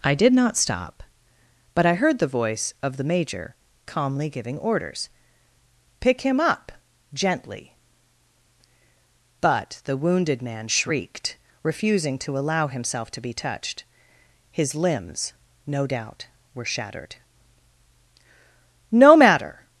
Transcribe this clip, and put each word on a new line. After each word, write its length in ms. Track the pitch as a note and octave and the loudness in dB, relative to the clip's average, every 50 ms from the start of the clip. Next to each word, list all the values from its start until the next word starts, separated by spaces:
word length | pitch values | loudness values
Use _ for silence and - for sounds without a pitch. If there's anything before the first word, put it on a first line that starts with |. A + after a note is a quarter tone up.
| - | 0
I 120 | C3+ C#3+ | 0 2
did 180 | C#3+ G3+ B3+ B3+ | 4 4 6 6
not 240 | B3+ B3 - - | 6 4 2 0
stop, 460 | - - - A2 F2+ F2+ - _ _ - _ _ _ _ _ _ _ _ _ _ _ _ _ _ | -2 -2 -2 -2 -6 -8 -12 _ _ -20 _ _ _ _ _ _ _ _ _ _ _ _ _ _
but 100 | - E3+ | 2 2
I 80 | E3+ F3 | 2 2
heard 260 | F3+ C4 D#4+ D4+ A#3+ | 4 2 2 2 2
the 80 | F3 | -2
voice 460 | C#3 C3+ A#2+ A#2 A2 A2 - - - - _ | -2 0 -2 -2 -2 -2 -4 -6 -8 -8 _
of 160 | - C#3 C3 | -8 -6 -4
the 60 | C3+ C3+ | -4 -4
Major 520 | D3 F3 F3+ D#3+ - - F#2 E2 - - _ _ _ _ _ _ | -2 0 -2 -2 -4 -6 -10 -12 -12 -16 _ _ _ _ _ _
calmly 440 | - - E3 C#3+ C3+ C3+ C#3 D3+ D#3 | -10 -6 -4 -4 -2 -4 -4 -6 -6
giving 280 | C#3+ C3 G#2+ A#2 C3+ | -8 -8 -8 -8 -10
orders: 520 | - - A3 A3 E3+ - D2 - - - - _ _ _ _ _ _ _ _ _ _ _ _ _ _ _ _ _ _ | -6 -4 -2 -2 -2 -4 -6 -10 -10 -12 -12 _ _ _ _ _ _ _ _ _ _ _ _ _ _ _ _ _ _
"Pick 220 | - B3+ B3 C4 | 0 0 0 2
him 180 | - C4+ C4 C4 | -2 -2 0 2
up! 320 | E4 - - - - - - - _ _ _ _ _ _ C#3+ | 0 0 0 -2 -6 -20 -20 -20 _ _ _ _ _ _ -6
Gently...." 640 | C3+ G3 F#3+ F3+ - - - G2+ - - - _ _ _ _ _ _ _ _ _ _ _ _ _ _ _ _ _ _ _ _ _ _ _ _ _ _ _ _ _ _ _ _ _ _ | -2 0 0 0 -2 -6 -12 -14 -14 -14 -20 _ _ _ _ _ _ _ _ _ _ _ _ _ _ _ _ _ _ _ _ _ _ _ _ _ _ _ _ _ _ _ _ _ _
But 400 | - E3 C3+ A2 - _ - - _ | 0 2 2 0 -2 _ -16 -12 _
the 120 | - C3+ | -4 -4
wounded 440 | C3+ D3 F3 F3+ F#3 F3+ D#3 C#3 A#2 | -2 0 0 2 2 2 0 -2 -2
man 260 | B2 A#2+ A2+ A2 A2 | -4 -10 -10 -10 -6
shrieked, 680 | A2+ - - - E3+ D#3+ C3+ F2 - - - - - - _ _ _ _ _ - | -4 -2 -2 -2 -2 -2 -4 -4 -8 -16 -10 -10 -10 -10 _ _ _ _ _ -6
refusing 540 | D#3+ D#3+ - - G#3+ G#3+ F#3+ D#3 D3 C3 C3 | -6 -4 -2 0 0 0 0 0 -2 -4 -6
to 180 | - - C#3 | -6 -6 -4
allow 300 | C3+ C#3 D3+ D#3+ D#3+ D#3 | -4 -2 -2 -2 -2 -2
himself 440 | C#3 B2 B2 A#2+ - - A#2+ A2+ - | -2 -4 -6 -6 -6 -6 -6 -8 -8
to 100 | - - | -12 -10
be 120 | A#2+ B2 A2+ | -10 -10 -10
touched; 500 | - - C#3 G#2 - - - - - - _ _ _ _ _ _ _ _ _ _ _ _ _ | -8 -8 -8 -8 -6 -8 -10 -12 -12 -18 _ _ _ _ _ _ _ _ _ _ _ _ _
his 240 | _ - D3+ C3+ - | _ -2 -2 -2 -2
limbs, 580 | D3+ E3+ F3+ D#3 A2+ F2+ F2 - - - - - _ _ _ _ _ _ | -2 -2 0 -2 -2 -6 -10 -10 -10 -10 -10 -12 _ _ _ _ _ _
no 180 | D3 C#3+ C#3 C#3 | -6 -4 -4 -2
doubt, 420 | C3 C3 A#2+ A2 A2 - - - - _ _ _ _ _ | -4 -4 -6 -8 -12 -16 -20 -20 -20 _ _ _ _ _
were 120 | B2+ A#2 | -10 -8
shattered. 520 | - - - A2 G2+ - - D2 - - - _ _ _ _ _ _ _ _ _ _ _ _ _ _ _ _ _ _ _ _ _ _ _ _ _ _ _ _ _ _ _ _ _ _ | -8 -6 -8 -8 -10 -12 -14 -16 -16 -20 -20 _ _ _ _ _ _ _ _ _ _ _ _ _ _ _ _ _ _ _ _ _ _ _ _ _ _ _ _ _ _ _ _ _ _
No 240 | A3 A#3 C4+ C#4+ D#4+ | 6 10 10 12 12
matter! 500 | D#4+ C4+ G#3+ E3+ C#3+ G2 D2+ - - - _ _ _ | 12 10 8 6 4 -2 -8 -14 -16 -20 _ _ _